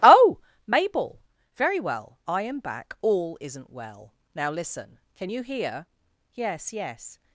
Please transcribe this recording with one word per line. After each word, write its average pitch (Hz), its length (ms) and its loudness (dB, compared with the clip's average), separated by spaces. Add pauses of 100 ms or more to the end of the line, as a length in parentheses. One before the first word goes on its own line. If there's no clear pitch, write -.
"Oh! 381 360 10 (260)
Mabel. 285 540 -4 (360)
Very 359 240 -2
well. 131 480 -8
I 180 160 -2
am 262 160 -8
back: - 420 -12
all 175 400 -2
isn't 135 300 -14
well. 110 420 -16 (220)
Now 147 160 -4
listen. 156 480 -10 (160)
Can 190 160 -10
you 240 140 -8
hear?" 180 440 -8 (480)
"Yes, 208 380 -8
yes." 175 460 -12 (180)